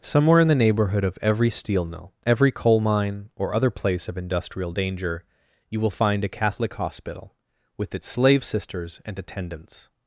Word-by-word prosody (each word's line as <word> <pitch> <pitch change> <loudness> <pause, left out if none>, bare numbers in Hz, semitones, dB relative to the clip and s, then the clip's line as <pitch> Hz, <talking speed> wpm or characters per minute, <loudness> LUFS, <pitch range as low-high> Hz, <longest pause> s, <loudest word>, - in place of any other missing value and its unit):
Somewhere 160 +2 +5
in 165 - +6
the 155 - +5
neighborhood 110 -4 +3
of 95 -1 -2
every 110 +2 +2
steel 100 -4 -1
mill, 85 +2 -13
every 125 +3 +5
coal 115 -2 +4
mine 105 -1 -1
or 95 - -4
other 125 +4 +3
place 95 -4 -3
of 90 - -7
industrial 90 0 -5
danger, 90 -2 -4 0.5
you 110 +1 -4
will 110 0 +1
find 105 0 0
a - - 0
Catholic 105 0 -2
hospital, - - -8 0.4
with - - -6
its - - -8
slave 130 +3 +4
sisters 90 -5 -5
and 100 -3 -10
attendants. 90 -4 -11
105 Hz, 175 wpm, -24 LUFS, 90-115 Hz, 0.5 s, in